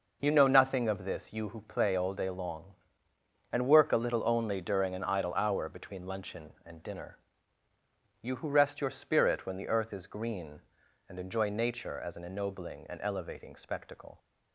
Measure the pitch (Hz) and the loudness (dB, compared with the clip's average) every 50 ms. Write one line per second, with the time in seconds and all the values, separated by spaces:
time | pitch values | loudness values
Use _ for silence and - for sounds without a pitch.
0 | _ _ _ _ - 143 156 151 139 135 131 135 131 131 - 127 120 110 104 92 | _ _ _ _ 2 4 8 8 8 10 8 8 6 6 2 0 2 0 0 0
1 | 98 95 90 87 - - - 110 110 101 117 113 107 - - 123 113 101 95 90 | -2 -2 -2 -2 -4 -6 -6 -4 -4 -4 -6 -10 -12 -6 0 2 2 2 2 2
2 | 90 95 98 98 95 95 92 92 92 87 80 80 85 90 - _ _ _ _ _ | 0 0 -2 -2 -2 -2 -2 -4 -6 -6 -6 -8 -12 -16 -20 _ _ _ _ _
3 | _ _ _ _ _ _ _ _ _ _ - 123 123 127 147 156 151 151 - 117 | _ _ _ _ _ _ _ _ _ _ -2 0 4 8 8 8 8 6 2 2
4 | 117 120 120 113 - 110 117 117 117 107 101 95 85 107 101 98 95 92 92 92 | 2 2 0 2 2 2 2 2 2 0 -2 -2 -2 0 0 0 0 0 -2 -2
5 | 92 - 98 98 92 90 - 95 104 107 101 90 78 78 82 92 - - 101 92 | -2 0 0 0 0 0 0 0 0 0 0 0 -2 -4 -6 -12 -12 -10 -10 -8
6 | 90 92 95 98 92 - - 87 76 80 80 _ _ 82 85 80 - 107 98 90 | -6 -6 -6 -6 -8 -10 -10 -12 -12 -12 -16 _ _ -16 -16 -10 -8 -8 -8 -8
7 | 80 - - _ _ _ _ _ _ _ _ _ _ _ _ _ _ _ _ _ | -8 -12 -14 _ _ _ _ _ _ _ _ _ _ _ _ _ _ _ _ _
8 | _ _ _ _ - 120 131 123 - 147 139 147 143 139 - - 143 131 - - | _ _ _ _ -6 -6 -6 -4 -4 2 4 4 4 4 2 -4 -4 -4 -4 -8
9 | - _ 156 156 117 92 82 - - 95 92 92 98 - 110 113 107 - 107 95 | -4 _ 4 6 6 6 4 2 -2 -6 -6 -6 -2 0 0 0 0 -2 -6 -8
10 | 90 - - 104 113 117 110 92 82 76 76 76 _ _ _ _ _ _ _ _ | -8 -10 -8 -6 -4 -4 -4 -6 -8 -10 -12 -16 _ _ _ _ _ _ _ _
11 | _ _ 92 92 92 92 110 113 107 104 104 107 117 120 113 - - 87 71 65 | _ _ -8 -8 -6 -4 0 0 0 0 0 0 0 -2 -2 -4 -6 -6 -6 -4
12 | 62 87 82 87 85 87 95 101 101 101 95 98 87 85 76 71 76 - 87 85 | -6 -8 -8 -8 -10 -8 -4 -4 -4 -4 -4 -6 -8 -8 -8 -10 -10 -10 -8 -4
13 | - 104 101 95 85 85 78 - - 69 69 - - _ - - - - - - | -4 -2 -2 -2 -6 -6 -10 -10 -12 -14 -16 -16 -8 _ -8 -8 -8 -14 -16 -14
14 | - - - _ _ _ _ _ _ _ | -14 -18 -18 _ _ _ _ _ _ _